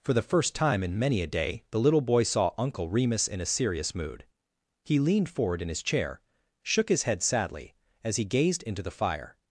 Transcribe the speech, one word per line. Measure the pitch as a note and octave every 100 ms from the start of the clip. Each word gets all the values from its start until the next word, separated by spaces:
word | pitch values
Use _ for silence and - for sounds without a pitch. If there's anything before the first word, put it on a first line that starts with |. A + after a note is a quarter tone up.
For | -
the | A#2
first | - F3 -
time | - D#3 G#2
in | F2+ F#2+
many | C3+ A2
a | D#2+
day | E2 D2+ A2+ _
the | A2
little | C3 D#3
boy | B2 A#2+
saw | A2+ A2 F2+ -
Uncle | C3 A#2 E2+
Remus | G#2+ B2+ A2 -
in | G2
a |
serious | E2+ - A#2+ E2 D2+
mood. | F2+ D2+ G#1+ - _ _ _ _ _
He | - D3
leaned | D3 G#3 E3+
forward | - G2+ F2
in | E2+
his | D#2+
chair, | - C#3+ D2+ C2 _ _ _ _
shook | - - A3
his | -
head | - A2+
sadly, | - B2 F2+ C#2+ - _ _ _
as | A2+
he | G#2+
gazed | G2+ B2+ E3+ F3
into | B2 G2
the | F2+
fire. | - G2 D2+ A#1+ _ _